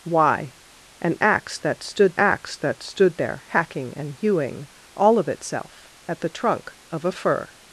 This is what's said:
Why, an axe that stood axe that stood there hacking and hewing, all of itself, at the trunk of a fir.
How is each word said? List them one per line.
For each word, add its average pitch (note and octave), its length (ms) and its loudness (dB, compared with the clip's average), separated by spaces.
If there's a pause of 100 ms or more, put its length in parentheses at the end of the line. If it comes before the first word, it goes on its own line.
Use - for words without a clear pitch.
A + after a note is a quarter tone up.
Why, D#3 520 2 (440)
an E3+ 220 0
axe - 380 0
that - 240 -4
stood - 340 2
axe - 400 0
that C3 260 -4
stood - 360 2
there - 300 -4
hacking D3 480 -2
and C#3+ 180 -8
hewing, D#3 540 -2 (280)
all A3 220 4
of D3+ 100 0
itself, - 640 -8 (180)
at E3+ 120 -6
the E3 100 -2
trunk - 440 -4 (160)
of D#3 140 -8
a F3+ 60 2
fir. D3 400 -2 (220)